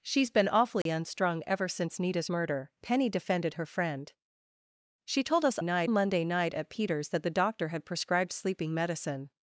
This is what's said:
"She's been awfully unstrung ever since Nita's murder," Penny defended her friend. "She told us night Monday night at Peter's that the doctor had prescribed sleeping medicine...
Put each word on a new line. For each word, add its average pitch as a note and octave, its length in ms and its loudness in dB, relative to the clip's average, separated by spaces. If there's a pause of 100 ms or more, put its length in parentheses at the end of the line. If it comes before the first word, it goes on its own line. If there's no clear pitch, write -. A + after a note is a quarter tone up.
"She's C4+ 300 0
been G3+ 180 4
awfully - 400 2
unstrung E3 560 0
ever F#3+ 220 -2
since - 320 -4
Nita's F3+ 320 0
murder," D#3+ 420 -2 (100)
Penny B3+ 280 2
defended F3 460 0
her E3 100 -4
friend. D3+ 480 -4 (880)
"She C4+ 200 0
told D#4+ 200 2
us C4 200 2
night F3 280 0
Monday G3 380 2
night F3 280 0
at - 160 -6
Peter's E3 400 -2
that D#3+ 140 -2
the F3 60 0
doctor F3+ 400 0
had D#3+ 160 -6
prescribed F3+ 480 -2
sleeping E3 400 -4
medicine... D#3+ 560 -4 (200)